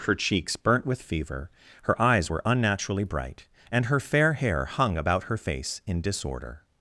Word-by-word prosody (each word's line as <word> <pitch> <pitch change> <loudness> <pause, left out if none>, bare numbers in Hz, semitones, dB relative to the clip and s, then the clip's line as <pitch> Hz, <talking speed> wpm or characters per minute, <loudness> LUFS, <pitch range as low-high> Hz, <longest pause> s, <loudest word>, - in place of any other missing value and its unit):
Her - - +3
cheeks - - 0
burnt 120 +5 +2
with 130 0 -2
fever, 75 -5 -6 0.3
her - - +1
eyes - - +5
were 80 -1 -3
unnaturally 105 -4 +1
bright, 70 -8 -7 0.2
and 120 +1 +2
her 140 +1 +3
fair 150 +3 +4
hair 120 - -1
hung - - +1
about 90 +1 +1
her 115 -1 -3
face 65 -10 -5
in 85 -2 -3
disorder. 100 -11 -6
100 Hz, 175 wpm, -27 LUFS, 80-125 Hz, 0.3 s, eyes